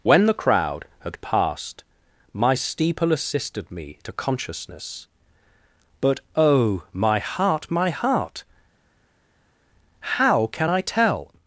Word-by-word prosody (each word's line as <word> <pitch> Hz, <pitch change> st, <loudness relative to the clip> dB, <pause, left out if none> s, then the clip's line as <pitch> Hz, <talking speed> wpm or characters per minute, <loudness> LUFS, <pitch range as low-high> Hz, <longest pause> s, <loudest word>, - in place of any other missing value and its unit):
When 175 Hz, +4 st, +7 dB
the 220 Hz, -, +5 dB
crowd -, -, +1 dB, 0.2 s
had -, -, -9 dB
passed, -, -, -2 dB, 0.5 s
my 120 Hz, +6 st, +3 dB
steeple 165 Hz, +4 st, 0 dB
assisted 145 Hz, -7 st, -3 dB
me 80 Hz, -4 st, -12 dB
to -, -, -10 dB
consciousness, -, -, -6 dB, 0.9 s
but 135 Hz, 0 st, +1 dB
oh, 130 Hz, -, +4 dB
my 110 Hz, +3 st, +1 dB
heart 185 Hz, -, -1 dB
my 175 Hz, +2 st, +1 dB
heart! 140 Hz, -, -2 dB, 1.6 s
How 110 Hz, -, +3 dB
can 160 Hz, +8 st, -1 dB
I 185 Hz, +2 st, +2 dB
tell?" 230 Hz, +4 st, 0 dB
150 Hz, 110 wpm, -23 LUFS, 110-170 Hz, 1.6 s, When